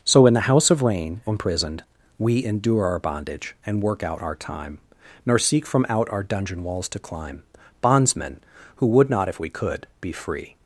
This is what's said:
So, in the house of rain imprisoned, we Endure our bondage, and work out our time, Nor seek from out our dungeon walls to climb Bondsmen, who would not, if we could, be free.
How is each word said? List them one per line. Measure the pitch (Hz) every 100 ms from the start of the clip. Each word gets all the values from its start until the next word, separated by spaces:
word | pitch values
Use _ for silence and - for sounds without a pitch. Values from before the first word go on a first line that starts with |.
So, | - 139
in | 123
the | 117
house | 104 135 -
of | 160
rain | 123 95 80 95 107
imprisoned, | 107 101 82 82 78 - _ _ _
we | 110 120
Endure | 127 104 113 110
our | 92 87
bondage, | 80 73 73 73 - -
and | - 104
work | 104 104
out | 85 82
our | 82
time, | 78 - 120 76 73 _ _ - -
Nor | - 120
seek | - 151
from | - 135 123
out | 110 113
our | 101
dungeon | 98 101 95 87
walls | 87 92 -
to | 101
climb | - 82 76 71 _ _ - _
Bondsmen, | 120 135 131 82 69 - _ - - _
who | 120
would | 123 135
not, | 110 92
if | -
we | 80
could, | - 95 73 - _
be | 92
free. | - - 71 - _